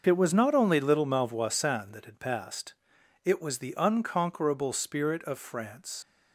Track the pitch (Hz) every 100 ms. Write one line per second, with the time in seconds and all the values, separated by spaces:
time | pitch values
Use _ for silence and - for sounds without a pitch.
0 | 185 180 180 185 262 285 214 156 139 151
1 | 143 135 123 113 110 - 151 113 101 107
2 | - 107 127 117 98 - - _ _ _
3 | _ _ 175 185 160 127 127 - 185 226
4 | 226 180 170 - 151 139 139 - - 147
5 | 147 160 156 135 - 120 107 113 - -
6 | - _ _